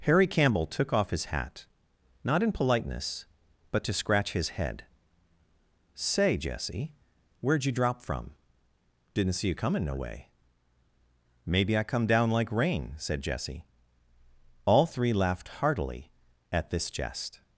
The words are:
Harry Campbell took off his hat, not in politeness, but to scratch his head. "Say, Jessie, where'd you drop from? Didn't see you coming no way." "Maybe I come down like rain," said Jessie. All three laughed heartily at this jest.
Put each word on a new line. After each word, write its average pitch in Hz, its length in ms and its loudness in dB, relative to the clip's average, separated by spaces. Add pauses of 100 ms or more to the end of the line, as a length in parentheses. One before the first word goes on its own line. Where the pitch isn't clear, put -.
Harry 175 240 6
Campbell 135 400 4
took - 260 -2
off 104 200 2
his 82 140 -2
hat, 69 400 -6 (580)
not 147 180 0
in 226 100 2
politeness, 120 760 -2 (460)
but 107 120 0
to 104 100 -4
scratch 101 400 0
his 82 160 -2
head. 65 360 -6 (1080)
"Say, 190 440 2
Jessie, 80 560 -6 (480)
where'd 135 240 2
you 135 80 0
drop 123 280 0
from? 67 340 -6 (760)
Didn't 92 200 2
see 98 160 0
you 82 60 0
coming 135 300 -2
no 71 100 -2
way." 60 340 -8 (1160)
"Maybe 98 320 2
I 107 60 2
come 117 240 0
down 113 240 4
like 113 220 2
rain," 104 440 -2
said 71 260 -4
Jessie. - 420 -6 (1000)
All 127 220 6
three 120 260 0
laughed 92 360 0
heartily 65 640 -4 (420)
at 82 180 0
this - 200 -2
jest. - 500 -8 (180)